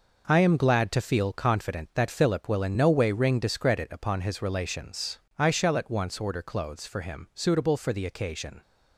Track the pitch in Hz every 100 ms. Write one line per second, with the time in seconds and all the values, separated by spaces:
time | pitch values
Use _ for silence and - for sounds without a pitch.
0 | _ _ - 160 180 160 131 120 110 127
1 | - 120 98 - 123 107 - 85 80 -
2 | 117 - 139 92 - 101 95 98 156 147
3 | 113 104 131 127 113 - 135 101 80 78
4 | 110 95 95 98 98 95 87 - 55 -
5 | - - _ - 151 151 175 147 - 110
6 | 92 - 104 90 - 104 76 76 - -
7 | 82 78 85 - 180 160 156 147 - 101
8 | 90 - 95 80 - 65 _ _ _